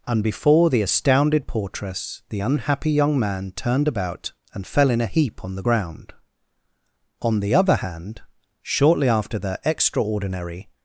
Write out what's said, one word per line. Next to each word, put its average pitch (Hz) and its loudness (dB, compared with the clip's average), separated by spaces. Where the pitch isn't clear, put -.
And 113 2
before 151 4
the 123 4
astounded 143 2
portress, - -6
the 104 -4
unhappy 139 0
young 147 2
man 98 -2
turned 139 0
about 95 -4
and 98 -8
fell 139 2
in 120 0
a 117 0
heap 139 -2
on 95 -6
the 95 -8
ground. 98 -2
On 113 0
the 101 0
other 180 4
hand, 92 -6
shortly 147 2
after 110 0
the 92 -4
extraordinary 95 -2